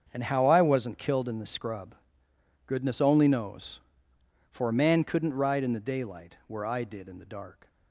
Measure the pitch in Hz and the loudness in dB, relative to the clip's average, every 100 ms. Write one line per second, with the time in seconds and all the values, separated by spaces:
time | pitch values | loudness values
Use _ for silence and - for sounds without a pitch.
0 | _ 120 117 139 131 170 165 135 117 - | _ -10 -4 2 6 6 6 2 0 -6
1 | - 135 123 113 104 - 117 107 92 - | -2 -2 -2 -6 -8 -8 -8 -8 -12 -20
2 | _ _ _ _ _ _ _ 131 131 - | _ _ _ _ _ _ _ -4 -2 2
3 | 143 151 147 131 101 98 - - _ _ | 4 6 6 4 -4 -12 -18 -20 _ _
4 | _ _ _ _ _ - 120 117 151 165 | _ _ _ _ _ -4 0 2 4 2
5 | 156 165 160 135 139 139 131 113 110 131 | 2 -2 -2 0 0 0 -2 -4 -4 -6
6 | 117 87 87 - _ 110 104 123 113 101 | -6 -12 -16 -20 _ -8 -6 -6 -6 -12
7 | 95 92 92 104 95 - _ _ _ | -14 -16 -14 -14 -14 -20 _ _ _